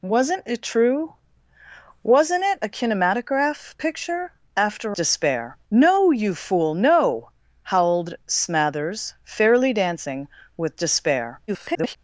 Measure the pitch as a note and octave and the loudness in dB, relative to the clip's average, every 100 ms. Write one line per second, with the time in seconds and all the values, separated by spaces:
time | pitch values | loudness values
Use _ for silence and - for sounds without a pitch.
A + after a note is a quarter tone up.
0 | F#3 A3+ C4 F#4 - A#3 - A3+ A#3+ C#4 | 0 0 0 -2 -4 -8 -2 2 2 2
1 | D#4+ - _ _ _ _ - - - _ | -4 -12 _ _ _ _ -20 -20 -20 _
2 | G#3 C4 D#4 F4+ F#4+ G4 G#3+ - A#3+ G3+ | 4 4 4 0 -2 -2 -6 -4 -2 0
3 | F3+ A3 - C4+ D4 D4 - - D#4 D#4 | 0 0 -2 -2 -2 -4 -14 -6 -6 -6
4 | - F4 F4+ _ _ - G#3 - A3 G3+ | -8 -6 -8 _ _ -2 -2 -2 -8 -4
5 | E3 - D3+ B2 A#2 - _ A3 D#4+ F#4+ | -4 0 -2 -2 -6 -16 _ 4 6 6
6 | F#4+ B3+ G#3 E3+ - F3+ D#3 E3 B3+ E4+ | 4 2 0 -4 -2 0 0 2 4 4
7 | G3 A#2 - _ _ _ - F#3+ F3 F3 | 2 -2 -10 _ _ _ -2 2 2 0
8 | E3+ F3+ - - - D#3+ D3+ D3 D#3 G#3+ | -2 -12 -6 -6 -2 0 0 -2 -6 -8
9 | - _ - - G#3+ B3 C4 G#3+ F3+ E3+ | -12 _ -16 0 4 4 2 0 -2 -4
10 | D3 C3+ C#3+ - - - D#3+ - E3 - | -8 -10 -12 -18 -20 -6 -6 -4 -2 -2
11 | D#3+ C3+ A#2 C3 - G3 - E4+ B3 - | 0 -2 -4 -12 -8 -8 -6 -4 -4 -6